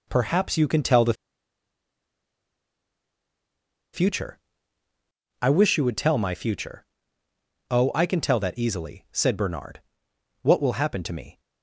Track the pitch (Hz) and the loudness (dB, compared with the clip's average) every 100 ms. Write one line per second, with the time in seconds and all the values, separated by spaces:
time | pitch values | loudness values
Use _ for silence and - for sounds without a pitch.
0 | _ 127 117 175 190 - 151 156 - 123 | _ 0 2 -2 -2 0 2 0 4 4
1 | 117 - _ _ _ _ _ _ _ _ | 4 -2 _ _ _ _ _ _ _ _
2 | _ _ _ _ _ _ _ _ _ _ | _ _ _ _ _ _ _ _ _ _
3 | _ _ _ _ _ _ _ _ _ - | _ _ _ _ _ _ _ _ _ -2
4 | 190 - - - _ _ _ _ _ _ | -2 -2 -10 -12 _ _ _ _ _ _
5 | _ _ _ _ 127 156 208 - 127 110 | _ _ _ _ 2 4 4 2 0 0
6 | 156 135 98 90 117 101 - - _ _ | 0 0 -2 -2 -4 -4 -8 -14 _ _
7 | _ _ _ _ _ _ _ 123 131 - | _ _ _ _ _ _ _ 0 2 0
8 | 175 170 - 120 110 - 117 98 80 - | 0 -2 0 0 0 -2 -2 -2 -8 -12
9 | _ - 135 101 98 80 - - _ _ | _ -2 0 0 -2 -4 -10 -18 _ _
10 | _ _ _ _ 127 175 139 107 151 95 | _ _ _ _ 2 2 2 -2 -4 -4
11 | 82 82 69 _ _ _ | -6 -8 -10 _ _ _